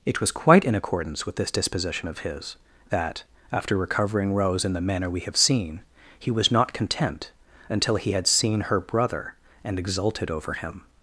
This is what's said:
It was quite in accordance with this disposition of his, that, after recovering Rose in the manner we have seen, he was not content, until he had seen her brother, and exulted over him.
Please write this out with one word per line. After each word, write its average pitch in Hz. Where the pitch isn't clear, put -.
It -
was 107
quite 175
in 117
accordance 82
with -
this 98
disposition 87
of 80
his, -
that, 85
after 104
recovering 98
Rose 95
in 95
the 90
manner 92
we 87
have -
seen, 92
he -
was 110
not 117
content, 98
until 110
he 98
had 92
seen 107
her 101
brother, -
and 95
exulted 92
over 80
him. -